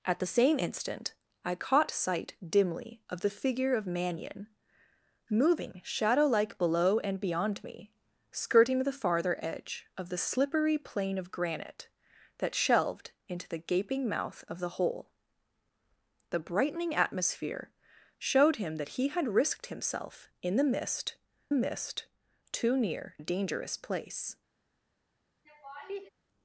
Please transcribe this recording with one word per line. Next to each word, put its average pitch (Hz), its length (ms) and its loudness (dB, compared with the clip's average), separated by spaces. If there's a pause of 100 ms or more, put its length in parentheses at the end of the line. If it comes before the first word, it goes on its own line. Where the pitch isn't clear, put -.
At 180 160 0
the 190 60 0
same 262 320 4
instant, - 560 -4 (320)
I 180 80 -2
caught 277 380 2
sight - 440 -4 (120)
dimly 185 600 2
of - 120 -4
the 202 80 2
figure 262 460 0
of 214 100 -2
Mannion, 180 600 -4 (840)
moving 247 540 2
shadow 254 420 2
like 214 320 2
below 175 420 4
and 190 200 -2
beyond 190 440 -2
me, - 300 -12 (380)
skirting 247 480 4
the 262 120 0
farther 175 540 0
edge - 420 -8 (100)
of 175 120 -8
the 180 80 -4
slippery 302 600 0
plane 196 400 -4
of 180 100 -8
granite - 580 -6 (520)
that - 160 0
shelved 185 560 2 (160)
into 175 200 -6
the 160 120 -6
gaping 208 500 0
mouth - 380 -4
of 170 120 -8
the 175 160 -4
hole. - 360 0 (1200)
The 170 80 -2
brightening 294 560 -2
atmosphere - 760 -2 (460)
showed 294 380 4
him 160 220 -4
that 151 120 -4
he 262 200 -2
had 294 180 -2
risked 214 400 0
himself, - 600 -8 (120)
in 180 140 0
the 269 80 4
mist - 540 -2 (340)
mist, - 560 -2 (420)
too 240 260 0
near 185 400 -2
a - 40 -18
dangerous 175 560 -2
place. - 600 -8 (2000)